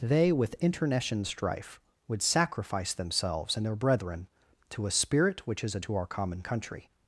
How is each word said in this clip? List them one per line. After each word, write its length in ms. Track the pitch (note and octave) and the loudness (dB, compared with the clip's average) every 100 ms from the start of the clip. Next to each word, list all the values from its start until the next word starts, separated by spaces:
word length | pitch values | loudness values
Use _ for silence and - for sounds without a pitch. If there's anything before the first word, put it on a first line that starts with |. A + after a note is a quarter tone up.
They 300 | A#2 D3+ F3 | 4 4 6
with 240 | D3+ A2+ - | 4 2 2
internecine 640 | F3 F3 D#3 B2+ - A2 | 2 2 2 2 0 -2
strife 540 | G2 - G2 - - - _ _ - | -2 -2 -2 -2 -8 -18 _ _ -6
would 160 | A2 | -2
sacrifice 680 | - D#3+ E3+ - G2+ G2 F2+ | 2 4 2 -2 -4 -4 -2
themselves 640 | - F2 - F#2 D#2+ - | -4 -2 -2 -2 -2 -4
and 80 | - | -2
their 120 | G#2+ | -2
brethren 520 | G#2+ C3 A#2+ F#2 E2+ F#2 _ _ _ _ | 0 2 2 0 -8 -10 _ _ _ _
to 160 | - G2+ | -4 -2
a 40 | |
spirit 540 | - - C#3+ F#3+ F#3+ | 0 2 4 2 0
which 180 | - G#2+ | -6 -4
is 120 | A2 | -2
a 40 | G2 | -4
to 160 | - G2+ | -2 -4
our 100 | F2+ | -2
common 340 | - F#2+ F2 | -4 -4 -4
country. 480 | F2+ A#2+ - F2+ - _ | -4 -4 -4 -12 -16 _